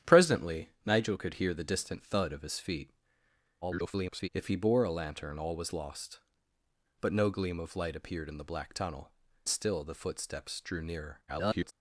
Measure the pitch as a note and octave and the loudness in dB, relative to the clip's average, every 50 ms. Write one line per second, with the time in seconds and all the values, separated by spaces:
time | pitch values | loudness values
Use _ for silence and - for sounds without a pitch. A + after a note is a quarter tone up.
0 | _ - E3+ E3+ - D#3 B2+ - D2+ E2+ D#2+ D#2+ - - _ _ _ G#2+ G#2+ A2+ | _ 12 10 10 12 10 4 2 2 -4 -6 -6 -8 -10 _ _ _ 4 4 4
1 | A2 - G2+ - - F2+ D#2+ - F#2 F#2 E2+ D2+ E2+ - G2 - - - F#2+ - | 4 2 -2 0 -2 -6 -2 0 0 0 0 -2 -2 -2 -2 -2 -2 -6 -8 -10
2 | - - - G2+ F#2 D#2 - D2 D2 D2+ - - - - F2 D2+ C2+ - _ _ | -6 -2 0 0 0 0 -4 -8 -8 -8 -8 -6 -4 -4 -4 -4 -6 -12 _ _
3 | _ _ _ _ _ _ _ _ _ _ _ _ F2 F2+ F2 F2 F2 - - G2 | _ _ _ _ _ _ _ _ _ _ _ _ -6 -4 -4 -4 -4 -4 -2 -2
4 | F#2 F2+ - - - F2+ - F#2 - - G2 F2+ G#2 G#2+ A#2 B2+ A#2+ F2+ E2 E2 | -2 -2 -4 -6 -8 -4 -4 -6 -2 -2 -2 2 4 4 4 4 4 2 0 -2
5 | D#2+ D2+ D#2+ - - D2 D2+ D#2 D#2 E2 E2+ D#2+ E2+ - - E2 D2 C#2+ - - | -4 -4 -6 -6 -8 -8 -6 -4 -4 -4 -4 -4 -4 -4 -4 -6 -6 -6 -10 -12
6 | - - - - _ _ _ _ _ _ _ _ _ _ _ _ _ _ _ _ | -12 -12 -14 -20 _ _ _ _ _ _ _ _ _ _ _ _ _ _ _ _
7 | - G2 G2 G#2+ G#2 G#2 F#2+ G2 F#2+ F2+ F2 E2+ E2 D#2+ - F#2+ F2 E2 D2+ D#2 | -2 0 4 4 2 2 2 0 -2 -2 -2 -4 -6 -6 -4 -2 -2 -2 -4 -6
8 | - - F#2 E2+ D#2 D2 D2+ D2 C#2+ - E2+ D#2 D2 - - - G2 F2 D2 C#2 | -8 -6 -6 -6 -4 -6 -8 -10 -8 -6 -6 -6 -6 -8 -4 -4 -4 -2 -4 -8
9 | - - _ _ _ _ _ _ _ - - - - A2 G2 D#2+ D2 D#2+ D2+ - | -12 -16 _ _ _ _ _ _ _ -4 -4 0 0 0 0 0 -2 -6 -10 -4
10 | - F#2 E2 - - - - C#2+ - - - - _ - F#2 E2+ D#2+ E2 E2+ D#2+ | -6 -6 -4 -4 -8 -8 -8 -10 -8 -10 -12 -10 _ -6 -6 -4 -4 -4 -6 -6
11 | D2+ D2+ D2+ - _ - D2+ D2+ F2+ G#2 A2 G2 - - - _ | -6 -10 -14 -16 _ -8 -6 -2 0 0 2 0 -2 -4 -6 _